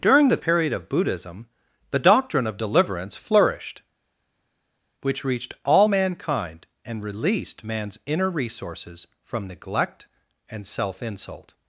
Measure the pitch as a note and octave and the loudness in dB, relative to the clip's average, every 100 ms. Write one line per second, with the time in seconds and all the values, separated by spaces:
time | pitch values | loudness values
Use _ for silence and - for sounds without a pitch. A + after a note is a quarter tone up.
0 | G3 C#4 C#4 D#3+ - E3+ D#3+ G#2 F2 D3+ | 6 6 6 4 2 2 2 -2 0 0
1 | E3+ F2+ F2+ F2+ A#2 _ _ _ _ C3+ | 0 -2 -6 -14 -16 _ _ _ _ 4
2 | E3+ A#3 B3+ C#3+ A2+ G2+ G#2+ C3+ F3+ F2 | 6 6 4 0 0 -2 0 2 2 -2
3 | G2 - - G#3+ C#3+ D#2 - - _ _ | -6 -12 2 4 4 2 -12 -16 _ _
4 | _ _ _ _ _ _ _ _ _ _ | _ _ _ _ _ _ _ _ _ _
5 | C3+ C3+ C3+ B2 - - - E3 G#3+ G3 | -4 -2 -2 -4 -6 -8 2 4 4 2
6 | F#3+ F#3 - B2+ E2+ E2 - _ - A2 | 0 -4 -2 -2 -2 -10 -20 _ -8 -6
7 | G#2 G2+ D3 A3+ F#2 - A2 A2 G#2 - | -6 -2 -2 -2 -4 -10 -6 -4 -6 -10
8 | - D#3+ F#3+ E3+ A#2+ - F2+ E2 - E2+ | -4 -2 0 -2 -6 -6 -10 -10 -12 -14
9 | - _ _ A2+ G2 F2 F#2+ G#2+ F3+ _ | -18 _ _ -6 -6 -10 -4 -2 -2 _
10 | - _ _ _ _ A2 G2+ - G2+ - | -20 _ _ _ _ -10 -8 -4 -4 -4
11 | A#2 G2+ - D#2+ - _ | -8 -8 -10 -12 -16 _